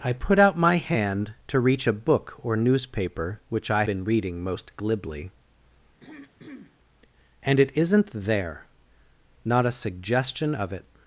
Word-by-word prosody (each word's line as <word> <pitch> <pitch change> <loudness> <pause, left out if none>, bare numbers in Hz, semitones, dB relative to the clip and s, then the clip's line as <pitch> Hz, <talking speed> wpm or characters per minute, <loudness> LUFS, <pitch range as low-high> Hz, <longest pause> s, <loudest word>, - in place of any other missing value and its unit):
I 125 -2 -1
put 195 +11 +1
out 200 -3 +7
my 170 +1 +5
hand 105 - -2
to 135 - +1
reach 130 +1 +2
a 115 - +3
book 105 +2 0
or 115 -2 -2
newspaper 110 -7 -1
which 110 -2 -4
I 105 0 +3
been 100 -3 -3
reading 95 -6 -1
most 90 0 -7
glibly, 95 -6 -5 2.1
and 140 0 +2
it 140 0 +5
isn't 200 +7 +3
there, 100 -7 -3 0.8
not 120 +2 +3
a 120 - +1
suggestion 125 +7 -2
of 100 -10 -5
it." - - -13
115 Hz, 140 wpm, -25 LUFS, 100-135 Hz, 2.1 s, out